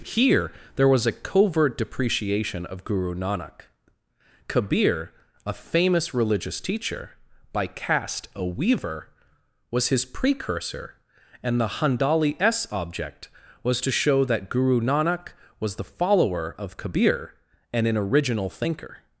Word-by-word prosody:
Here 250 +4 +3 0.2
there 135 -2 +5
was 130 -3 +5
a - - +4
covert 160 - +3
depreciation 105 -6 -1
of 95 +1 -11
Guru 95 -4 -2
Nanak. 95 0 -5 0.8
Kabir, - - +1 0.3
a - - -3
famous 170 -1 +1
religious 110 -4 0
teacher, - - -4 0.4
by - - 0
caste - - -2
a 95 - -4
weaver, 90 - -1 0.6
was 125 +1 +2
his 130 -2 +2
precursor, 270 - -3 0.5
and 120 -1 +1
the 115 - +2
Handali 150 +2 +2
s 230 +3 +3
object 90 -4 -6 0.3
was 125 0 +1
to 130 - +1
show 135 +1 +4
that 110 -6 -1
Guru 130 -1 +3
Nanak 155 +8 +1 0.3
was 105 -3 -3
the - - -6
follower 140 - +1
of - - -9
Kabir - - 0 0.4
and 115 -1 +1
an 115 -1 +2
original 110 -1 +1
thinker. 150 - -5
125 Hz, 130 wpm, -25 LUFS, 100-155 Hz, 0.8 s, there